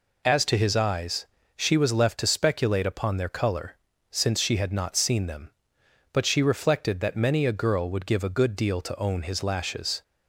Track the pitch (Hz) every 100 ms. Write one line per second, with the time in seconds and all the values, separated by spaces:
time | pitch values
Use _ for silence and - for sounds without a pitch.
0 | _ _ 127 143 - 110 107 110 92 90
1 | 87 - - _ _ - - 156 143 113
2 | 117 - 110 - 156 - 117 98 95 -
3 | 113 95 90 - 117 85 - _ _ _
4 | _ - 127 107 - 104 95 101 90 -
5 | - 117 90 76 76 _ _ _ _ _
6 | _ 135 - 147 139 143 - 151 - 92
7 | 104 110 120 156 139 104 117 98 87 95
8 | - 107 98 92 127 98 107 90 - -
9 | 101 90 82 95 98 95 - 90 90 -
10 | _ _